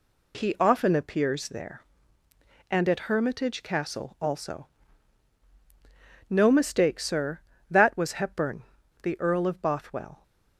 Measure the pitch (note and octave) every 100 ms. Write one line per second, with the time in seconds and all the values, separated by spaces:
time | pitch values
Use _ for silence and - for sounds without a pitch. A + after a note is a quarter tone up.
0 | _ _ _ - G#3+ - F#3+ B3 G3+ D#3
1 | - D#3 C#3 C#3+ - - D#2+ - _ _
2 | _ _ _ _ _ _ _ F#3 F3+ F3
3 | - A3 A#3 B3+ B3+ - - E3+ D3+ -
4 | C3+ _ D#3 C#3+ - - - _ _ _
5 | _ _ _ _ _ _ _ _ - -
6 | - - _ F#3+ G#3+ C#4 C#4+ - E3+ -
7 | - D#3+ C#3+ C#3 _ _ _ F#3 A3 -
8 | E3 - G3 - D3 - - _ _ _
9 | F3 E3 F3 F3 F3+ F3+ E3 D3 - B2+
10 | - C#3 _ _ _